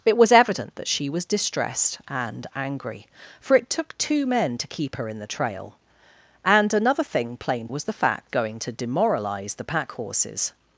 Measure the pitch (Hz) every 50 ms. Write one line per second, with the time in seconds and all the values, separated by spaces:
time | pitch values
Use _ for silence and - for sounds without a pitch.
0 | _ 220 214 233 233 214 240 233 240 220 196 - 107 - _ - - - - -
1 | 151 139 147 175 175 - 208 202 - - - 139 117 113 123 - - - - -
2 | - - 143 131 123 113 117 127 120 - - 135 135 135 139 135 - 117 110 107
3 | 107 _ _ - - - - - - - 269 254 - _ - - 311 _ - -
4 | - - 302 294 277 254 254 240 185 131 120 120 - - - - 151 135 - -
5 | 120 110 110 107 104 104 - - 143 117 98 95 98 107 - _ _ _ _ _
6 | _ _ _ _ _ _ _ _ - 180 202 214 208 208 220 208 214 247 277 330
7 | 302 - - 143 120 117 120 - - - 131 120 113 113 127 147 - - 214 -
8 | - 127 110 - _ _ - 131 113 110 110 113 - 127 117 - 123 117 131 165
9 | 214 233 175 120 104 101 101 98 98 104 - - - - 156 160 135 - - -
10 | 117 104 107 - - - 104 104 - - - _ _ _ _